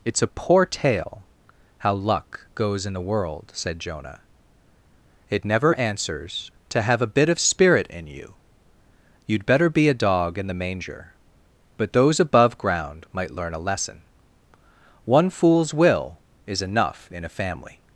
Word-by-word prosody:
"It's - - -1
a - - +2
poor 185 +2 +3
tale 110 - -3 0.5
how 100 - 0
luck 100 +2 -4
goes 100 -2 -3
in 100 - -7
the 90 0 -8
world," 100 -8 -5
said 85 -2 -6
Jonah. 75 -6 -12 1.1
"It 105 0 -3
never 135 +11 +3
answers 110 -5 -4 0.2
to 120 - 0
have 120 +2 +1
a 110 -3 -5
bit 150 +4 +5
of 170 -1 +1
spirit 185 -2 +5
in 85 -2 -15
you. 70 -1 -17 0.9
You'd 110 -2 -2
better 135 +9 +4
be 155 -1 +3
a 135 -5 -1
dog 90 -3 0
in 95 - -6
the 90 -1 -6
manger. 90 -1 -9 0.6
But - - -4
those 140 +5 +4
above 120 -9 +5
ground 85 -7 -4
might 95 -1 -7
learn 85 -2 -7
a 80 - -7
lesson. 100 +4 -5 1.0
One 150 +10 +4
fool's 165 -3 +3
will 150 - +2 0.2
is 100 -2 -3
enough 105 +1 -2
in 85 -1 -12
a 80 - -9
family." - - -8
105 Hz, 155 wpm, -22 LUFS, 90-135 Hz, 1.1 s, bit